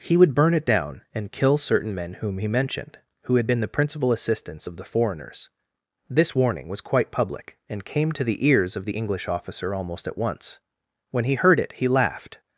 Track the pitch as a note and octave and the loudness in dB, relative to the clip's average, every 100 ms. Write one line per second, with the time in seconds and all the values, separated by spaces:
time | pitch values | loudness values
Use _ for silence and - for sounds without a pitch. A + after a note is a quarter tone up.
0 | - F3 F3 C3 D#3+ E3 - G#2 D2 C#2 | 2 6 6 6 4 2 2 0 0 -10
1 | _ A2 G#2 - C3+ D3 - A2+ G#2+ F#2 | _ -8 -8 0 2 2 2 0 2 -6
2 | F2 D#2 G#2+ F#2+ G#2 A#2+ C3 - - - | -6 -6 -6 -4 -2 -2 -2 -6 -10 -18
3 | _ _ - B2 A#2 A#2+ G#2+ - D3 D3+ | _ _ 0 2 2 0 0 0 -2 0
4 | B2+ A#2 - A2 - D#2 - F2 - A#2 | 0 0 0 -2 -4 -12 -12 -12 -4 -2
5 | A2+ E2 A#1 - - _ _ _ _ _ | 0 -2 -12 -16 -20 _ _ _ _ _
6 | _ C3+ E3 C3 B2+ E2+ C#2 G2 - C3 | _ 0 2 2 2 0 -6 -10 -2 0
7 | A2 - G#2 - - _ _ G#2 - D3+ | 0 -2 -2 -4 -12 _ _ -10 -4 -2
8 | D#3 D#3 A#2+ G#2+ C#3 B2 F#2 G2 G2 A2 | -2 -2 -2 0 4 4 2 -4 -6 -6
9 | A2 F#2+ - F2 - - F#2 G2 F2 E2+ | -4 -4 -2 -4 -6 -8 -6 -4 -6 -6
10 | - - A2+ - - - _ _ _ _ | -8 -4 -4 -4 -14 -18 _ _ _ _
11 | _ B2 A#2+ C3+ F#3 D3+ - - B2+ C3 | _ -2 0 2 4 4 2 -2 0 2
12 | A2 - - - _ | 2 -4 -18 -20 _